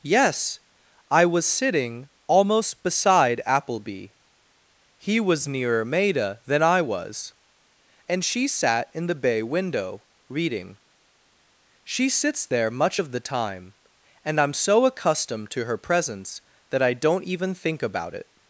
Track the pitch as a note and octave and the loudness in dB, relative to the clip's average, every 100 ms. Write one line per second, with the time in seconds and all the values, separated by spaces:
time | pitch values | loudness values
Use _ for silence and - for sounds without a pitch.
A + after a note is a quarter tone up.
0 | C#3+ A3 A#3 - - - _ _ _ _ | 2 4 4 2 -4 -6 _ _ _ _
1 | _ D#3 F3 E3+ E3 - C4 E3+ A#2+ A#2 | _ 4 6 4 0 0 0 0 -2 -8
2 | C#3 _ - F3 G3+ A3 A3 - F3+ - | -16 _ 2 4 4 2 0 -4 -2 0
3 | G3 F#3 B2+ A#2+ - C3+ - A2+ G#2 G2 | 4 6 4 2 0 0 0 -8 -8 -14
4 | G2 _ _ _ _ _ _ _ _ _ | -14 _ _ _ _ _ _ _ _ _
5 | - A3 G3 D#3+ C#3 C3+ B2 A2+ A2+ D#3+ | -2 0 2 0 0 -2 0 0 0 0
6 | G3+ C#3+ G2+ G#2 - D3 D#3+ F#3 D3 F#2+ | 0 0 -2 -6 -2 2 4 2 0 -4
7 | E2+ G#2+ - _ _ _ _ _ _ _ | -6 -10 -12 _ _ _ _ _ _ _
8 | - F#3 F3+ A#3+ C4+ - C3 A#2 - D#3+ | -4 -2 -2 -2 -2 0 2 0 -2 -6
9 | F3 D#3 B2 A2 A2+ D#3+ F#3 B2+ F#2+ G2 | -4 -2 0 0 -2 -4 -2 -4 -6 -10
10 | _ _ _ C#3 E3+ A2 F#2 G#2 _ _ | _ _ _ -4 -4 -4 -10 -20 _ _
11 | _ _ _ _ _ _ _ _ - - | _ _ _ _ _ _ _ _ -10 -2
12 | C4 - D4 - - B2 A2+ A#2+ E3+ - | 0 0 0 -2 -2 0 0 0 0 0
13 | D#3 B2 - C3 A2 F#2 F#2 _ _ _ | -4 -6 -4 -4 -4 -8 -16 _ _ _
14 | _ _ D3+ D3+ C#3+ D3 - G#3+ C4 B3+ | _ _ -4 0 0 0 4 4 4 2
15 | F3 D#3 - A2+ G#2+ - A#2 A2 - F3 | 0 0 -2 -6 -6 -6 -4 -6 0 0
16 | D3+ G2+ F#2+ - _ _ _ C3+ B2+ B2 | 0 -8 -12 -16 _ _ _ 2 2 4
17 | D#3 F#3 F#3 F3+ F#3+ F3+ E3 D#3+ A2+ F#2 | 2 2 -2 -4 -4 -2 -4 -2 -4 -4
18 | E2+ F#2 - _ | -6 -10 -14 _